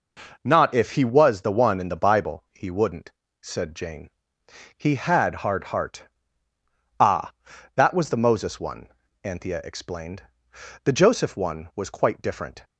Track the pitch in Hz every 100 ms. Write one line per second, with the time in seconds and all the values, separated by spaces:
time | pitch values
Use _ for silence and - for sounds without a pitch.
0 | _ - - - 117 160 143 123 104 -
1 | 123 135 151 98 110 101 120 95 90 85
2 | 98 107 80 80 _ _ 95 90 107 82
3 | - _ _ _ - - 82 78 85 76
4 | 80 _ _ _ _ - - _ 147 135
5 | - 175 101 85 110 95 - 101 76 -
6 | - _ _ _ _ _ _ _ _ _
7 | 107 90 - _ - - - - 147 180
8 | 151 120 120 110 92 - 80 58 - _
9 | _ _ 104 87 92 82 - - - 85
10 | 82 98 - _ _ - - - - 127
11 | 196 233 - - 90 78 82 - 98 -
12 | 117 - 104 - 73 - _